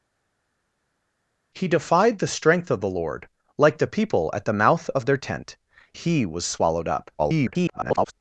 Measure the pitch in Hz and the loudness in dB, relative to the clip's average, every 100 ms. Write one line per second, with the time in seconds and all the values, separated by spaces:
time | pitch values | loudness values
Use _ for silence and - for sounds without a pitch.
0 | _ _ _ _ _ _ _ _ _ _ | _ _ _ _ _ _ _ _ _ _
1 | _ _ _ _ _ - 185 160 - 170 | _ _ _ _ _ -8 0 0 2 4
2 | 226 202 151 - 156 175 170 113 98 90 | 4 2 -4 2 2 2 0 -2 -2 -2
3 | 82 64 - _ _ - 147 - 135 - | -4 -8 -14 _ _ 4 4 4 -2 0
4 | 214 101 80 107 - 104 110 170 - 139 | 0 0 0 -4 -2 2 4 2 -2 -4
5 | 120 139 - 69 - - _ _ _ - | -2 -2 -4 -8 -10 -20 _ _ _ -8
6 | 165 160 98 82 - - 87 82 82 82 | -2 0 0 -4 -8 0 0 0 -2 -4
7 | - - 76 156 120 - 180 - - - | -6 -2 0 2 0 0 -4 -4 -4 -2
8 | - _ | -2 _